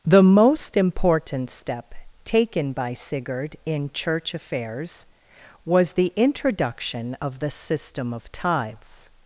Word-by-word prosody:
The 190 +4 +9
most 215 +9 +6
important 160 -8 +1
step 120 - -4 0.3
taken 210 - +1
by 125 -2 -5
Sigurd 135 +3 -6
in 145 -3 -3
church 165 0 -2
affairs 135 0 -7 0.6
was 180 -2 +4
the 180 -1 +1
introduction 190 - -1
of 135 -1 -7
the 150 -1 -3
system 135 -4 -2
of 115 - -13
tithes. 120 -12 -4
155 Hz, 115 wpm, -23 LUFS, 130-180 Hz, 0.6 s, The